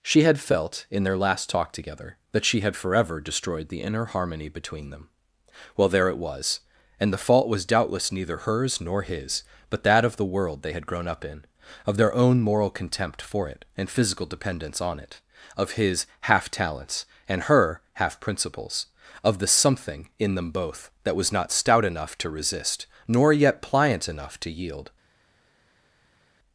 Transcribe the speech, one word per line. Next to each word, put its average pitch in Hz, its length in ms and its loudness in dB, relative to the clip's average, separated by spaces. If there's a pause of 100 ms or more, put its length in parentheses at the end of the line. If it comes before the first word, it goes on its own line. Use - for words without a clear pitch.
She 151 200 6
had 156 160 4
felt, - 500 -2
in 101 140 -2
their 95 140 2
last 95 320 0
talk 85 220 -2
together, - 460 -14 (140)
that 107 140 0
she 113 160 2
had 101 140 0
forever 92 460 0
destroyed 80 480 -6
the 90 120 -8
inner 107 240 -4
harmony 85 440 -6
between 76 400 -14
them. 73 200 -18 (680)
Well 98 120 6
there 92 200 4
it 73 80 -4
was, 71 440 -6 (380)
and 101 140 2
the 95 60 -4
fault 123 280 4
was 101 180 -2
doubtless 98 460 0
neither 87 260 -6
hers 120 440 -2
nor 92 220 -4
his, - 400 -6 (260)
but - 140 -4
that 110 220 6
of - 120 -2
the 104 80 0
world 90 380 -2
they 78 100 -6
had 82 160 -8
grown 87 220 -6
up 80 160 -8
in, 76 200 -12 (400)
of 104 120 0
their 110 180 4
own 123 260 6
moral 104 300 2
contempt 87 500 -6
for 95 280 -4
it - 160 -14 (120)
and 98 140 -6
physical 95 360 0
dependence 80 540 -8
on 87 180 -4
it, - 220 -18 (360)
of 101 160 -2
his 95 340 0 (140)
half - 300 2
talents 76 540 -6 (220)
and 92 160 -2
her 95 400 4 (120)
half - 260 -4
principles, - 640 -6 (380)
of 101 140 2
the 95 80 -2
something 80 640 2 (100)
in 101 160 2
them 87 160 -4
both 85 400 -6 (120)
that 90 140 0
was 95 160 0
not 90 180 -2
stout 117 340 4
enough 82 340 -4
to 85 120 -4
resist - 560 -6 (240)
nor 139 220 6
yet 147 300 4
pliant 135 440 2
enough 76 320 -10
to 85 120 -8
yield. 80 400 -8 (1600)